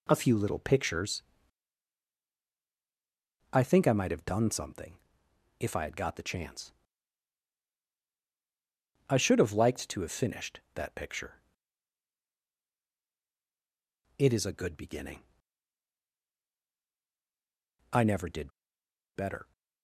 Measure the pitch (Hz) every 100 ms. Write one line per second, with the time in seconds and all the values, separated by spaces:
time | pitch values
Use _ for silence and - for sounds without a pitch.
0 | - 151 131 110 101 82 - 135 - 82
1 | 104 - _ _ _ _ _ _ _ _
2 | _ _ _ _ _ _ _ _ _ _
3 | _ _ _ _ _ 131 131 185 160 104
4 | 92 80 - 95 113 - 69 - 76 -
5 | _ _ _ _ _ _ 117 - 76 -
6 | 85 - - 95 87 - - _ _ _
7 | _ _ _ _ _ _ _ _ _ _
8 | _ _ _ _ _ _ _ _ _ _
9 | - 135 - 240 110 104 120 123 - -
10 | 82 - 117 - - - _ - 76 -
11 | 73 - - - _ _ _ _ _ _
12 | _ _ _ _ _ _ _ _ _ _
13 | _ _ _ _ _ _ _ _ _ _
14 | _ - 139 117 95 82 92 78 - 76
15 | 69 - _ _ _ _ _ _ _ _
16 | _ _ _ _ _ _ _ _ _ _
17 | _ _ _ _ _ _ _ _ _ 123
18 | 110 98 87 80 71 _ _ _ _ _
19 | _ - 98 - - _ _ _